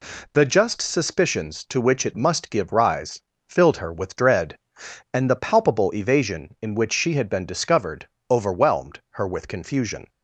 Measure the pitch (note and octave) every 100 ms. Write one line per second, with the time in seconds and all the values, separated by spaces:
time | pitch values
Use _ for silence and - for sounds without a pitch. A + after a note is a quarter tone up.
0 | - - - D3 C#3+ F3+ A3+ - - -
1 | D#3 - F3 G2 D#2 D#2 - B2+ A#2 B2+
2 | - G2 D3 E3 - G#2+ F2 G#2 A2+ D2+
3 | D#2 - _ _ _ - F3 - E2+ E2
4 | F#2+ - B2+ G#2 D#2 - _ _ - -
5 | _ B2+ C3 B2 - A3 A3 A2 F#2+ F#2+
6 | G#2 C#3+ G#2+ E2 C#2+ - A2 G#2 A2 -
7 | E3 D3 G#2+ F#2+ F2+ F2+ - E3 F2+ D#2
8 | - _ _ B2 G2+ F2+ C#3+ E2+ C#2 -
9 | _ - G2 F2 - F#2+ E2+ C#3 G#2+ D2+
10 | - _